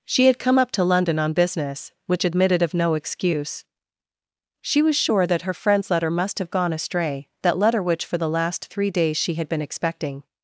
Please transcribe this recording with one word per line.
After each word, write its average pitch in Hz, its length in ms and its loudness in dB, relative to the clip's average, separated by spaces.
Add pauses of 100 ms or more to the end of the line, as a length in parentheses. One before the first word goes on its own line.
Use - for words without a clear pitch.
She 254 220 4
had 254 120 4
come 262 180 2
up 262 140 2
to 190 120 0
London 175 360 2
on 156 140 0
business 151 580 -2 (160)
which 180 180 0
admitted 180 360 2
of 170 120 0
no 170 220 2
excuse. 156 680 -4 (1000)
She - 200 0
was 311 160 2
sure 202 280 2
that 170 180 0
her 180 100 -4
friend's 202 360 0
letter 170 220 0
must 180 280 -2
have 175 120 -6
gone 180 220 -2
astray, 156 560 -6 (140)
that 170 140 2
letter 208 260 2
which 170 200 0
for - 140 -4
the 160 120 -2
last 165 360 -4
three 202 240 -2
days 165 260 0
she 165 200 -2
had 160 120 -4
been 156 140 -4
expecting. 143 600 -6 (200)